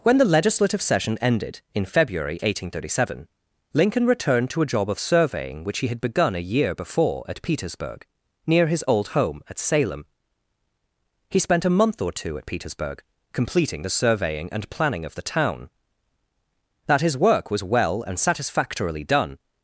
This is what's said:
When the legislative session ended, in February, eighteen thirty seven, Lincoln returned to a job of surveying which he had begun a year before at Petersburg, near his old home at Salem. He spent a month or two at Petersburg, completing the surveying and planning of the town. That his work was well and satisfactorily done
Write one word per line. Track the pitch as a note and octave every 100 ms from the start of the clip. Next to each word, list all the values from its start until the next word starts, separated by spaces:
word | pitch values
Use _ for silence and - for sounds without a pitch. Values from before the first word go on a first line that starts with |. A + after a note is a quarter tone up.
When | A3+ C4+
the |
legislative | A#3+ D#3+ C#3+ - G3+ G3+
session | - G2+ - A2
ended, | B2 A2+ - - _
in | G#2+
February, | F#2+ - D#3 F2 D2 E2+
eighteen | A2 G2 F2+
thirty | E2 - -
seven, | B2 B1+ - _ _ _ _
Lincoln | C#3 G3+ A#3+ A#3+
returned | B3 - B2 B2+
to | D#3+
a | D3+
job | A2+ G2+
of | G2
surveying | - E3+ E3 E2 C2+ C#2+
which | F2 -
he | A2
had | A#2
begun | A#2+ F3 D#3
a | F2+ F2
year | A#2+ A2+
before | E2 F#2 - C#3+ C2+ -
at | F2+
Petersburg, | - D3+ F2 - C#2+ A1 - _ _ _ -
near | E3
his | E3 E3 -
old | A2 G#2
home | D3+ G2 D2 -
at | -
Salem. | - D3+ A2+ D2 - _ _ _ _ _ _ _ _ _ _ _ _
He | F#3+
spent | - E3+
a | F3+
month | F3+ A3 -
or | F2
two | - E2+ D2
at | -
Petersburg, | F2+ D#2+ - D2+ C#2 _ _ _
completing | - A#2+ F3+ D#3 D2+
the | F2+
surveying | - A#2+ A2 F2 D#2 E2
and | G#2+ G2
planning | - D#3 F#2
of | D#2
the | -
town. | - E3 C3+ C2 B1+ _ _ _ _ _ _ _ _ _ _ _ -
That | C#3
his | E3
work | C3 G3+ A#2 -
was | G#2
well | F#2 A#2+ F2+ G2
and | A2 F#2
satisfactorily | - E3+ C#3 - C3 - F2+ D#2
done | D2 C#3 E2+ C2+ _ _